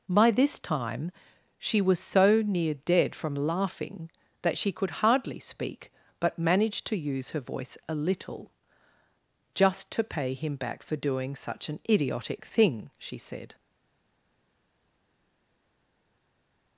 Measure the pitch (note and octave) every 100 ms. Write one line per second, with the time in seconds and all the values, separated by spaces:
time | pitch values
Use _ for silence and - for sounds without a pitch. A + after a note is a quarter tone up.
0 | - F#3 A#3 G#3+ C#4+ - - D3 A#2 A#2
1 | E3 _ _ _ _ _ - G#3+ F#3+ F3+
2 | - G3 G3 A3 G#3+ F3+ D#3+ D3 - F3
3 | C#3 - D#3 C#3+ D3 F3 F#3+ - - -
4 | E3 _ _ _ F3 - G#3 - - -
5 | G#3+ B3+ F#3+ - - - B2 - - _
6 | _ _ E3+ - E3 F#3+ A3 - - G3
7 | D3 C3+ B2+ D3+ B2 B2+ B2+ - - D#3
8 | D#3 F#3+ - A#3 G#3+ _ _ _ _ _
9 | _ _ _ _ _ - F#3+ F3+ - -
10 | G#3+ - C3 C3+ D#3 C#3+ A#2+ A#2+ - D3
11 | C#3+ C3 C3 C#3 - - - D3+ - G#3
12 | C3+ B2+ - - - - C3 A2+ - _
13 | - B2 - A2+ - - _ _ _ _
14 | _ _ _ _ _ _ _ _ _ _
15 | _ _ _ _ _ _ _ _ _ _
16 | _ _ _ _ _ _ _